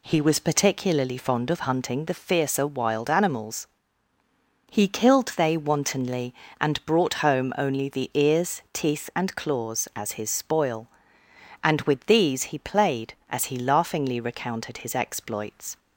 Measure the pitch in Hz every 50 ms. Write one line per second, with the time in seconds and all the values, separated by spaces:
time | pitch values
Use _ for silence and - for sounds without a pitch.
0 | _ - - 156 143 156 151 - _ 170 156 - - 202 - - - 196 165 143
1 | 131 127 127 127 - - 127 120 120 127 131 - - 131 127 131 123 - 123 139
2 | 156 156 175 - - - 190 170 156 135 - - 139 147 143 131 117 113 110 110
3 | 117 139 156 185 208 185 139 113 107 110 113 - - _ _ _ _ _ _ _
4 | _ _ _ _ _ _ _ _ _ _ _ _ _ _ - 220 202 196 - -
5 | 226 247 269 269 240 - - - 170 156 165 165 147 147 151 143 139 - - 135
6 | 127 123 127 123 123 123 _ - - - - _ 139 151 147 - _ - 156 165
7 | 180 - - - - 151 135 131 131 131 - - 139 139 135 135 139 139 - 135
8 | 127 - _ 147 143 147 156 165 180 - - - - _ _ - - 151 151 -
9 | - - _ 175 185 190 - - - 156 143 123 113 113 113 - - - _ 113
10 | 104 - - - 110 - - - - _ 156 160 147 127 117 110 117 _ _ _
11 | _ _ _ _ _ _ _ - - - - - - 165 156 147 - - 139 -
12 | - - 214 233 190 147 131 131 - - - 143 _ - - 202 208 180 135 113
13 | 110 - - _ _ _ - 123 - - 135 123 123 131 139 156 170 - - 160
14 | 143 131 123 120 113 120 - - - 123 117 117 - - 117 - - 117 - 127
15 | - - - - _ - 110 104 104 104 _ _ - - - _ _ _ _